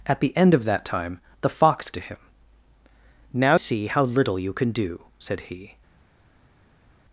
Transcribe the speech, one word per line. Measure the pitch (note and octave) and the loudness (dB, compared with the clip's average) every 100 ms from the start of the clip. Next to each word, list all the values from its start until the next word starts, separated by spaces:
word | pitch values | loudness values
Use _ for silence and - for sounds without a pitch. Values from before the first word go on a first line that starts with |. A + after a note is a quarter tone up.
At | - C#3 | -4 -2
the | C#3 | 0
end | D#3 F#3 | 4 6
of | D3+ | 6
that | A2 G2 | 2 -4
time | - F#2+ E2+ F2+ _ - | -2 -6 -6 -10 _ -6
the | C3+ | -6
fox | - D#3+ - - | 4 2 2 -8
to | F2+ | -10
him. | - - _ _ _ _ _ _ _ _ - _ - | -14 -18 _ _ _ _ _ _ _ _ -20 _ -10
"Now | B2 C3 | 0 2
see | E3+ - A2+ G#2 | 4 2 -2 -2
how | D3 | 0
little | C3 B2 B2 F#2+ | 0 2 0 -2
you | F#2 | -6
can | - A#2+ | -2 -2
do," | A2 F#2+ F2 - _ | -2 -4 -6 -16 _
said | - G2 | -10 -10
he. | - F2+ G2+ - _ _ _ _ _ _ _ _ _ _ _ _ _ | -10 -16 -16 -20 _ _ _ _ _ _ _ _ _ _ _ _ _